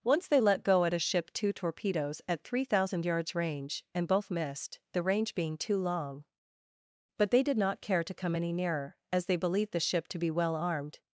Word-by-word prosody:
Once 290 +9 +3
they 285 -3 +6
let 200 -3 +4
go 185 -2 +5
at 175 0 +2
a - - 0
ship 170 +1 +1
two 205 -2 0
torpedoes 165 -4 -3
at 175 -4 -2
three 250 +1 -1
thousand 190 -7 +1
yards' 165 0 -1
range, 150 -4 -3
and 175 -1 -1
both 195 +2 +1
missed, 155 -5 -4
the 180 - 0
range 210 +4 +1
being 160 -3 -2
too 205 +5 0
long 170 -7 -3 0.9
but 210 -2 +3
they 250 +5 +6
did 280 -3 0
not 195 -2 +1
care 185 -4 +1
to 185 +3 -8
come 175 -2 -2
any 170 0 -1
nearer, 170 -5 -2 0.2
as 180 -1 +1
they 185 - +2
believed 185 +5 0
the 170 - +1
ship 165 +1 +1
to 175 - -6
be 170 -1 0
well 165 0 +1
armed. 155 -3 -3
175 Hz, 215 wpm, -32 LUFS, 165-195 Hz, 0.9 s, they